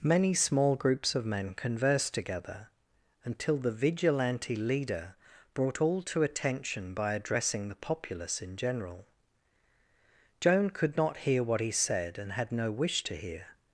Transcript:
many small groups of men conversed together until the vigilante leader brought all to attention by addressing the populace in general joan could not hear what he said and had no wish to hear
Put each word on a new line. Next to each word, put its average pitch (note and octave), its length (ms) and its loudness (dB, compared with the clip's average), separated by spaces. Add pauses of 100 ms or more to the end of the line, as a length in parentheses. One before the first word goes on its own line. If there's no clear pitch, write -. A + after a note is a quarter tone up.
many F3+ 300 4
small C#3 420 4
groups C3 380 2
of A#2 140 -2
men G2 260 -2
conversed B2+ 600 0
together F#2+ 540 -6 (540)
until C#3+ 340 -2
the B2 120 0
vigilante B2+ 840 2
leader A2 600 -2 (380)
brought C3+ 260 0
all F3 240 2
to D#3+ 200 0
attention B2+ 720 -2
by G#2 180 0
addressing G#2+ 560 -2
the G2 60 -8
populace - 680 -6
in F#2+ 160 -10
general G2+ 480 -4 (1300)
joan F#3+ 320 4
could D3 260 0
not D#3+ 200 2
hear B2+ 260 2
what A2+ 180 0
he A2+ 80 -2
said F2+ 480 0
and G2+ 140 -8
had A2 200 -4
no A2+ 220 0
wish C#3 320 0
to - 100 -6
hear D#2+ 340 -8 (260)